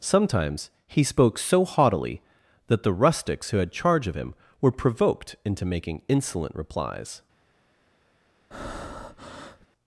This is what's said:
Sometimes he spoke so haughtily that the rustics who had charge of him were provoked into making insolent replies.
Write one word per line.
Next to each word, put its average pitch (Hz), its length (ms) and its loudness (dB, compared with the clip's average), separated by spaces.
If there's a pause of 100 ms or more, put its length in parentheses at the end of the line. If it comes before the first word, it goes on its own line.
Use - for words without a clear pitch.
Sometimes 90 680 0 (160)
he - 160 2
spoke 131 360 4
so 185 280 2
haughtily 82 560 2 (460)
that 113 160 2
the 98 100 2
rustics 110 560 0
who 107 80 0
had 90 120 0
charge 160 380 0
of 76 80 -4
him 65 220 -8 (260)
were 135 100 6
provoked - 720 0
into 98 220 -4
making 85 440 -4
insolent 127 480 -2
replies. 58 680 -8 (2750)